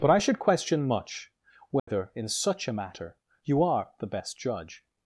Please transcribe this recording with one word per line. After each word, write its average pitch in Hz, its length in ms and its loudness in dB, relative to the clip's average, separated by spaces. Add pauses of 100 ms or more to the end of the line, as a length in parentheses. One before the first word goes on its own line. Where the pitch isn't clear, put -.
But 143 80 4
I 175 80 8
should 214 220 2
question 160 480 2
much - 440 -4 (380)
whether 95 460 -2
in 113 120 -6
such - 400 -2
a 120 60 -4
matter 92 440 -10 (260)
you 143 180 2
are 147 380 2
the 110 80 -6
best - 280 -8
judge. 95 480 -8 (220)